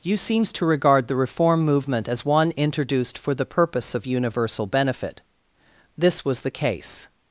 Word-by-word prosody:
You 200 +5 0
seems 225 0 0
to 175 - -2
regard 140 -5 +4
the 135 - -2
reform 165 +6 +2
movement 140 -6 0
as 120 0 -4
one 155 +3 +3
introduced 145 -4 -2
for 140 - -2
the 135 - -2
purpose 165 -8 -1
of 125 -1 -5
universal 120 -3 -2
benefit. 130 +5 -2 0.7
This 175 +2 +1
was 135 -3 -1
the - - -3
case. - - -5
140 Hz, 165 wpm, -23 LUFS, 125-160 Hz, 0.7 s, regard